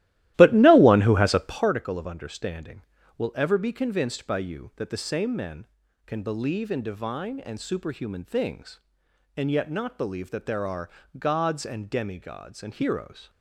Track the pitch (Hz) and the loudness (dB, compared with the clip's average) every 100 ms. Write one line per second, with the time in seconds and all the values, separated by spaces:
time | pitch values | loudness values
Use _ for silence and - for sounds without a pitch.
0 | _ _ _ - 175 226 277 311 135 104 | _ _ _ 8 8 10 10 10 10 8
1 | 107 101 101 92 - - 220 123 - 90 | 6 4 4 2 -2 -2 -2 -2 -6 -8
2 | 82 85 85 - 104 82 80 98 _ _ | -8 -12 -14 -10 -10 -10 -14 -20 _ _
3 | _ - 117 127 151 196 226 233 254 185 | _ -8 -8 -4 0 0 0 -4 -4 -2
4 | 123 - - 98 92 76 62 _ 107 - | -4 -6 -6 -4 -4 -10 -14 _ -8 -8
5 | - 151 226 226 90 78 - _ _ _ | -6 -4 -4 -6 -8 -12 -18 _ _ _
6 | - 110 101 110 131 190 220 156 110 104 | -12 -8 -6 -4 -4 -4 -4 -6 -6 -8
7 | 113 127 202 269 - 107 - 185 170 135 | -8 -6 -10 -10 -12 -12 -6 -6 -6 -8
8 | 117 92 90 240 156 64 - - _ _ | -8 -8 -6 -4 -4 -8 -18 -20 _ _
9 | _ _ _ - 139 143 151 160 240 - | _ _ _ -6 -2 -2 -2 -6 -8 -6
10 | 117 92 92 110 - 107 101 90 87 - | -6 -6 -8 -10 -6 -6 -4 -6 -12 -16
11 | _ 131 151 156 165 151 - 113 104 123 | _ -6 -4 -2 -2 -4 -10 -10 -6 -6
12 | 107 90 - 50 50 - 107 - 277 90 | -6 -10 -14 -16 -18 -16 -16 -6 -4 -4
13 | - - - _ | -8 -20 -20 _